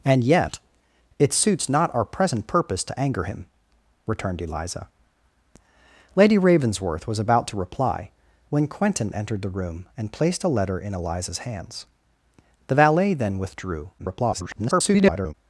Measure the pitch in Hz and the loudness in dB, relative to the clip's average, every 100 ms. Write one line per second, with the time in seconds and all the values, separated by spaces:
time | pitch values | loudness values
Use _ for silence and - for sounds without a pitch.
0 | 139 131 120 170 80 - _ _ _ _ | 4 4 4 2 2 -6 _ _ _ _
1 | _ - 143 - 220 185 - 143 170 123 | _ 0 2 4 2 0 0 0 2 0
2 | 110 - 190 110 - - - 92 - - | -2 0 0 0 0 -2 0 -4 -6 -4
3 | 139 101 - - 92 _ _ _ _ _ | -2 -2 -6 -8 -14 _ _ _ _ _
4 | - 110 98 87 85 80 82 - - _ | -6 -4 -4 -4 -6 -6 -6 -10 -14 _
5 | _ _ _ _ _ _ _ _ _ _ | _ _ _ _ _ _ _ _ _ _
6 | _ - 208 208 185 170 123 104 92 80 | _ 4 6 8 6 6 4 0 -4 -4
7 | - 110 107 120 113 101 90 - 127 - | -4 -4 2 2 2 -6 -6 -2 -2 -2
8 | 104 _ _ _ _ 147 147 - 208 - | -8 _ _ _ _ -2 -2 0 -2 0
9 | 107 104 104 107 98 95 90 82 - - | -4 -4 -6 -6 -4 -6 -6 -8 -14 -10
10 | 107 - 160 180 185 117 95 92 101 95 | -10 -2 -2 0 -2 0 0 -4 -6 -6
11 | 85 87 92 85 127 101 - - - _ | -4 -6 -6 -10 -10 -10 -12 -16 -18 _
12 | _ _ _ _ _ _ - 135 151 160 | _ _ _ _ _ _ 0 6 6 6
13 | 202 160 104 95 95 - 92 80 78 _ | 0 0 -2 -2 -6 -8 -8 -8 -10 _
14 | 92 - 120 92 87 - 110 180 - 202 | -10 -2 -2 -2 -8 -6 -2 0 2 4
15 | 196 - - - | 4 2 -6 -6